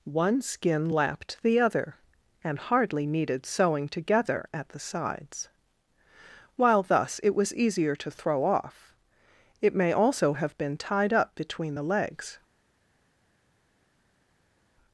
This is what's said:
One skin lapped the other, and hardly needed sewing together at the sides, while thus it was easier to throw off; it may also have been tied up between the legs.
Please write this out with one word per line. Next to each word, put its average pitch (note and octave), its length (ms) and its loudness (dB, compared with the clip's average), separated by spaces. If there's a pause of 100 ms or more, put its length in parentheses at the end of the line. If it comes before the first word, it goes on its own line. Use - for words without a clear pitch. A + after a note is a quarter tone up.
One F3 360 2
skin D#3+ 480 0
lapped D3 560 -2
the A3+ 160 4
other, G#3+ 380 0 (440)
and D3 160 -4
hardly G3+ 480 0
needed D3 400 -2
sewing D3+ 440 0
together G3+ 640 0
at D3 160 -8
the D3 100 -16
sides, - 720 -8 (1040)
while A3+ 280 4
thus D3 380 2
it G3+ 140 2
was G3+ 180 0
easier F3 440 0
to - 140 -8
throw D3 340 0
off; - 480 -2 (680)
it G#3 160 2
may F3 160 2
also F#3+ 440 2
have D3 220 -4
been D3 200 -4
tied G3+ 340 0
up - 240 0
between D#3 400 -6
the C#3 80 -6
legs. D#3+ 560 -4 (2500)